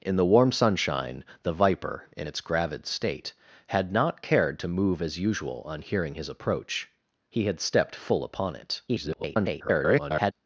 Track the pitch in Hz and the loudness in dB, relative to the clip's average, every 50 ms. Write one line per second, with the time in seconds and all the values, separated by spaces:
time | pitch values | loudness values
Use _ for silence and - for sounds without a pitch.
0 | _ 95 95 92 90 90 101 120 127 131 - - 123 110 95 85 - - 73 67 | _ 0 2 4 6 8 8 8 8 6 4 4 2 2 4 2 0 -2 -2 -2
1 | 65 62 64 65 - - - _ _ 90 82 85 101 98 90 - - - - - | -4 -4 -8 -12 -14 -16 -20 _ _ -4 2 4 4 4 4 2 -4 -8 -8 -8
2 | - _ - - 82 76 - - - - 82 82 85 78 78 - - - - - | -12 _ -12 -10 -10 -8 -8 -10 -6 -2 0 0 0 -2 -4 -10 -8 -10 -6 -4
3 | - 101 71 73 - - - _ _ _ - - _ - - 95 92 90 95 113 | -4 -4 -4 -6 -10 -16 -16 _ _ _ -20 -20 _ -2 0 0 0 2 2 2
4 | 135 170 - - - - 160 120 85 71 73 - - 87 87 92 101 98 90 78 | 2 2 -2 -6 -2 2 4 4 4 2 -2 -4 -6 -4 0 0 2 2 2 0
5 | 85 78 73 85 92 107 104 - 78 65 64 60 - 76 78 76 71 - 104 98 | -2 -6 -4 -2 -2 0 0 -2 -4 -6 -8 -8 -8 -10 -10 -10 -6 -4 -2 -2
6 | 85 73 71 80 73 71 - _ - 110 92 - - - - - - _ _ _ | -2 -2 -6 -8 -8 -10 -10 _ -2 -2 -2 -2 -2 -6 -8 -8 -8 _ _ _
7 | _ _ _ _ _ _ - 123 101 101 90 80 - - - 117 82 - - - | _ _ _ _ _ _ -4 -2 0 0 -2 -2 -4 0 2 2 2 2 -6 -16
8 | - - 113 82 64 - - - 95 92 71 - - - - - _ - 120 - | -2 0 0 0 0 -4 -4 -4 -4 -4 -4 -8 -10 -10 -10 -10 _ -4 -4 -4
9 | - 73 - - - 73 - 110 98 87 80 71 - - 92 78 78 80 117 147 | -2 -8 -8 -6 -6 -2 0 0 0 0 -2 -4 0 0 2 2 4 4 4 2
10 | 143 143 156 - 104 101 - _ _ | 2 0 0 0 0 0 -2 _ _